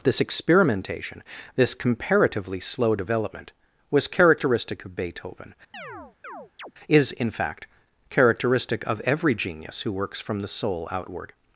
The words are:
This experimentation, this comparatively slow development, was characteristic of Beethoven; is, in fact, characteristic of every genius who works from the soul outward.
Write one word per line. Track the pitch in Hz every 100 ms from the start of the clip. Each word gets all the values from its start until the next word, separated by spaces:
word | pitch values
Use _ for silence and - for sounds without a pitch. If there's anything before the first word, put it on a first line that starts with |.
This | 135 -
experimentation, | 135 - - 175 170 98 95 85 - - - - -
this | - 123
comparatively | - 123 117 - 202 147 - 92 92
slow | - - 117
development, | 107 92 113 107 - - _ _ _ _
was | 143 -
characteristic | - 175 151 143 117 - 101
of | 95
Beethoven; | 90 90 - 92 - - - - 762 571 480 277 _ - 719 466 - - - -
is, | 151 131
in | - 117
fact, | - 80 - - _ _ _ _
characteristic | - 123 110 120 127 - 113 -
of | 107
every | - 156 165
genius | 104 98 80 - -
who | 117
works | 95 101 -
from | - 104
the | 101
soul | - 113 85 82
outward. | 92 - 87 85 _ _